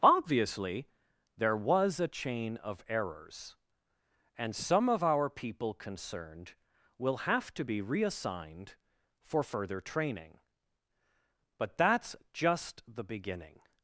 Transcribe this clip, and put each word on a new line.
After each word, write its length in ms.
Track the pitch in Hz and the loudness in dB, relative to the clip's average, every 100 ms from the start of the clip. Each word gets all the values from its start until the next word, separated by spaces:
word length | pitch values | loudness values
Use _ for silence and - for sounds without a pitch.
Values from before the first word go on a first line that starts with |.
Obviously, 840 | 247 359 180 131 104 - 92 98 143 _ _ _ _ - | 10 8 4 2 2 0 -4 -4 -8 _ _ _ _ 0
there 200 | 110 110 | 2 2
was 420 | 107 185 196 165 | 4 4 4 0
a 80 | 170 | -2
chain 500 | - 139 120 113 113 | -2 -6 -4 -4 -6
of 260 | 101 98 - | -8 -8 -2
errors, 680 | 113 98 78 85 - - - _ _ _ _ _ _ _ - | -2 -2 -6 -14 -16 -18 -20 _ _ _ _ _ _ _ -4
and 180 | 113 | -4
some 340 | 104 - 180 247 | -4 2 4 4
of 140 | 220 | 2
our 260 | 165 147 143 | 4 2 0
people 440 | - 117 107 113 | -2 -8 -4 -4
concerned 800 | 104 - 98 - 92 80 80 90 - _ _ _ - | -4 -8 -8 -8 -8 -8 -14 -16 -18 _ _ _ -4
will 220 | 127 131 | -2 -2
have 340 | 165 240 - | 0 0 -2
to 100 | - | -8
be 180 | 123 107 | -4 -2
reassigned 960 | 101 165 214 - 107 90 78 80 98 - _ _ _ _ | -2 -2 -2 -2 -6 -6 -10 -12 -16 -18 _ _ _ _
for 220 | _ 160 | _ 0
further 400 | 139 110 98 95 | 0 -4 -4 -6
training, 580 | - 156 151 101 80 - _ _ _ _ _ _ _ _ _ _ _ _ | -4 -4 -2 -6 -12 -20 _ _ _ _ _ _ _ _ _ _ _ _
but 200 | 107 - | -4 2
that's 380 | 180 233 - - _ | 4 4 -2 -16 _
just 500 | - 165 170 - - - | 0 2 2 -4 -16 -14
the 180 | 113 | -10
beginning. 560 | 101 110 95 90 80 - _ _ | -8 -6 -4 -6 -8 -20 _ _